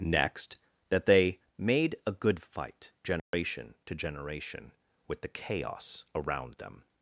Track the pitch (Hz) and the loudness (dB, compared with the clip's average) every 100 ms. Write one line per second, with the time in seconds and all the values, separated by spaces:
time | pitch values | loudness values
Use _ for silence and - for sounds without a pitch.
0 | 82 80 71 - - - _ _ _ 92 | 4 4 2 -2 -8 -8 _ _ _ 2
1 | - 98 92 - _ - 101 135 160 - | 8 8 8 0 _ -4 2 2 2 -2
2 | - 98 110 95 - - 67 _ - _ | -6 0 2 2 -4 -10 -10 _ -20 _
3 | - 87 _ 87 85 - 57 - - 80 | -4 -4 _ -2 -2 -6 -12 -18 -10 -6
4 | 82 73 71 76 - - - _ _ _ | -6 -6 -8 -8 -10 -12 -16 _ _ _
5 | - - - - - 98 62 - - - | -8 -8 -8 -12 -6 -4 -4 -6 -10 -10
6 | - 80 73 69 64 57 50 50 _ _ | -6 -4 -2 -4 -4 -12 -16 -16 _ _